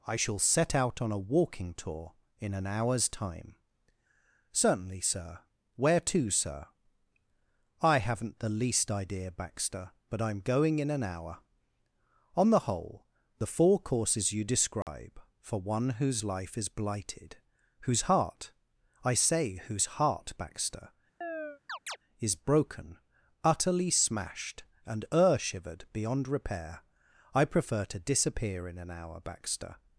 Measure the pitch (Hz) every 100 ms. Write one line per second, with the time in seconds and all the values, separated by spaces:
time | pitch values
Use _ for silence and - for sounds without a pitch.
0 | - 113 - 101 - 165 165 143 127 -
1 | 113 104 95 151 165 - 90 82 95 78
2 | 80 - _ _ 104 98 95 104 117 127
3 | - - 101 82 - - _ _ _ _
4 | _ _ _ _ _ - 233 120 92 95
5 | - 98 82 85 _ _ _ - 139 170
6 | - 185 113 - - 71 - _ _ _
7 | _ _ _ _ _ _ _ _ 165 143
8 | 110 117 117 - 113 107 123 - - 101
9 | 95 95 92 90 90 - - 92 92 _
10 | _ 107 113 101 95 127 160 156 147 147
11 | 101 85 82 85 _ _ _ _ _ _
12 | _ _ _ - 214 214 - 90 80 -
13 | _ _ _ _ 110 - 170 196 - 123
14 | 107 113 98 104 104 123 - 110 87 67
15 | 60 - - _ - 107 92 107 127 113
16 | 139 117 107 95 95 - 101 - 104 104
17 | - - 85 - _ _ _ _ - 120
18 | - 185 90 - - _ _ _ _ _
19 | 127 123 - 165 131 92 - 113 - -
20 | 156 - - - 82 - - - - _
21 | _ _ 339 320 302 285 - 831 - -
22 | _ _ 113 - - 151 - - 76 85
23 | _ _ _ _ 160 156 185 180 180 -
24 | - 107 85 - - - - _ - 110
25 | - 160 185 135 - 95 85 80 - 110
26 | 107 135 131 139 - 92 80 87 _ _
27 | _ _ _ 131 151 175 - 110 98 98
28 | - 135 - - 110 92 90 87 87 85
29 | 82 82 87 85 - - 82 - _